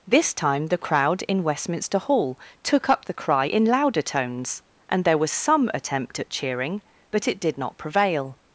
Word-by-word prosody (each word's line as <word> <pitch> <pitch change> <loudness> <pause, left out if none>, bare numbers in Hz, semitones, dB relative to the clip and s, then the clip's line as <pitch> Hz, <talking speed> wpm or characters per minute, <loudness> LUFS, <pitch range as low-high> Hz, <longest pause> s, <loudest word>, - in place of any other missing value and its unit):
This 295 +7 +5
time 145 -1 0
the 180 - +1
crowd 155 +2 +1
in 195 -1 0
Westminster 170 +5 -1
Hall 190 - 0 0.2
took 280 -2 +2
up 270 - +3
the 185 - -6
cry 135 -5 +1
in 215 +11 +2
louder 255 - +3
tones, 125 -2 -3 0.3
and 185 0 0
there 160 -2 +5
was 155 -1 +1
some 300 -7 +3
attempt 135 -3 -4
at - - -7
cheering, 140 +9 -3 0.3
but 210 -1 0
it - - -1
did 160 -5 -1
not 130 -2 -7
prevail. 155 -6 0
165 Hz, 185 wpm, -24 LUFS, 140-210 Hz, 0.3 s, This